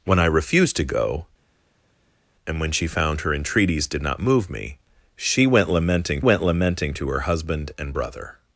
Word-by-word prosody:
When 95 0 +3
I 85 - +5
refused 140 - +3
to 85 - +1
go, 75 +4 -3 1.2
and 80 0 -5
when 80 0 -2
she 85 +2 0
found 80 -1 -2
her 75 -2 -1
entreaties 75 -1 +1
did 75 - -5
not 70 -2 -3
move 125 -8 +2
me, 75 -3 -10 0.4
she 130 0 +3
went 125 - +5
lamenting 85 -4 0
went - - +4
lamenting 90 -4 0
to - - -5
her - - -2
husband 80 -3 -3
and 70 -2 -8
brother. - - -8
80 Hz, 175 wpm, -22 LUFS, 75-90 Hz, 1.2 s, I